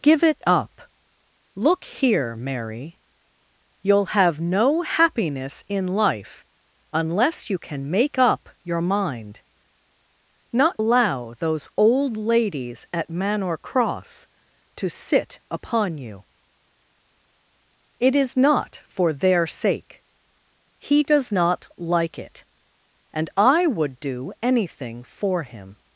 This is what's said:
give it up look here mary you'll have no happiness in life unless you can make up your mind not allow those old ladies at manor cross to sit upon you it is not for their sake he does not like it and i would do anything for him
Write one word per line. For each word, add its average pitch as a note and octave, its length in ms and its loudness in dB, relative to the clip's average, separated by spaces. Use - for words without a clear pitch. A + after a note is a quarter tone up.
give D4+ 220 6
it D#4+ 140 4
up D#3 340 0
look C4+ 300 2
here D3 520 0
mary A#2+ 640 -8
you'll G3+ 340 2
have F3 220 4
no G#3 420 2
happiness E3 880 -2
in G3 180 -2
life F3+ 560 -2
unless E3+ 600 -2
you F#3 80 -2
can C#3 320 -8
make A3 260 0
up A3+ 320 0
your E3+ 180 -4
mind E3 600 -4
not C4 280 2
allow G3 580 0
those D#3+ 420 -4
old A#3+ 400 2
ladies G#3 760 -2
at E3+ 180 -4
manor F#3+ 460 -2
cross - 720 -4
to F3+ 140 -4
sit - 500 -2
upon F#3+ 460 -2
you A2 300 -12
it B3 160 4
is C4+ 220 0
not C4 500 2
for E3+ 280 0
their F3 320 2
sake - 580 -4
he D4 240 2
does C#4+ 300 2
not F3+ 340 0
like E3+ 400 -2
it - 260 -14
and D#3 260 -4
i C#4+ 280 4
would D#3 340 -2
do C3+ 420 -6
anything E3 600 -2
for F3+ 420 -4
him G2+ 340 -14